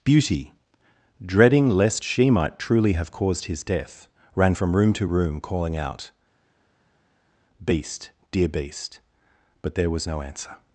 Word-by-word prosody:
Beauty, 135 - +2 0.7
dreading 120 +9 +6
lest 105 0 +2
she 125 +2 +3
might 115 - +1
truly 110 -4 +2
have 85 -1 -5
caused 95 -2 -2
his 85 -5 -7
death, - - -6 0.3
ran 95 -1 +3
from 90 0 -1
room 105 +3 +4
to 100 - -3
room, 85 -4 -1
calling 85 -2 -4
out: 75 -3 -8 1.5
"Beast, - - -4 0.2
dear 90 -3 +1
beast;" 75 0 -8 0.6
but - - -5
there 90 -2 0
was 80 -1 -4
no 80 -3 -6
answer. 70 0 -12
90 Hz, 140 wpm, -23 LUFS, 80-105 Hz, 1.5 s, dreading